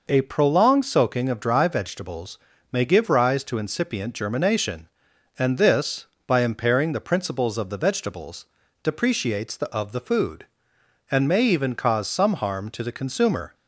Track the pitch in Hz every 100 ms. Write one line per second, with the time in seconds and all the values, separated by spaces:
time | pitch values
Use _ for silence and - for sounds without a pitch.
0 | - 139 139 - 143 160 233 277 - 151
1 | 117 123 131 113 120 123 170 135 92 -
2 | 90 82 90 - _ _ _ 123 123 190
3 | 226 135 123 135 - 113 107 - - 101
4 | 107 - 104 123 180 220 - 82 80 _
5 | _ _ _ - 131 131 202 120 - -
6 | - _ - 127 120 107 120 127 160 127
7 | - 180 180 131 120 107 95 98 139 196
8 | - 90 76 - - _ _ _ 156 151
9 | 247 233 - 104 110 - - 110 104 110
10 | - 233 110 78 - _ _ _ _ _
11 | _ 135 139 190 247 165 135 117 123 110
12 | 101 - 208 196 101 95 104 - 117 -
13 | 135 - 233 120 73 _